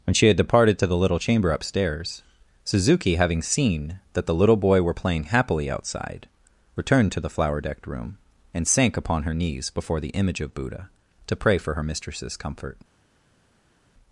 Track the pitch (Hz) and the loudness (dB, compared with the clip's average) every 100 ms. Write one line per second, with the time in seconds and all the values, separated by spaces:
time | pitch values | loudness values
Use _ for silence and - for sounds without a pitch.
0 | - 95 110 92 87 123 110 95 92 87 | 0 4 6 6 4 4 4 4 0 2
1 | 92 87 - 117 90 78 - 98 92 76 | 2 0 0 2 2 -2 -4 -2 -2 -4
2 | 82 - _ _ _ _ - 104 95 180 | -10 -14 _ _ _ _ -2 0 4 2
3 | 98 85 87 82 - - 131 78 76 92 | 2 2 2 0 -2 0 0 0 -6 -12
4 | _ - 87 82 104 110 95 95 87 80 | _ -4 -2 2 4 4 4 4 2 -2
5 | 92 80 76 120 127 80 69 64 - - | -2 -2 0 0 0 -2 -2 -6 -8 -10
6 | 50 - - _ _ _ _ - - 131 | -10 -14 -18 _ _ _ _ -8 2 4
7 | 98 - 80 - 78 73 71 73 - 65 | 4 0 -4 -2 0 0 -4 -8 -10 -10
8 | 58 98 _ _ _ 85 82 - 123 - | -10 -14 _ _ _ -4 0 2 2 0
9 | - 80 78 80 85 65 - - - 80 | -2 -2 -2 -2 -2 -4 -6 -8 -4 -4
10 | 73 - 95 82 73 69 65 53 98 _ | -2 0 0 0 -6 -6 -8 -10 -16 _
11 | _ _ - - - 90 - 78 78 78 | _ _ -6 0 2 2 0 -4 -4 -6
12 | - - 60 - 73 69 69 - _ _ | -8 -12 -12 -10 -10 -8 -12 -14 _ _
13 | _ _ _ _ _ _ _ _ _ _ | _ _ _ _ _ _ _ _ _ _
14 | _ | _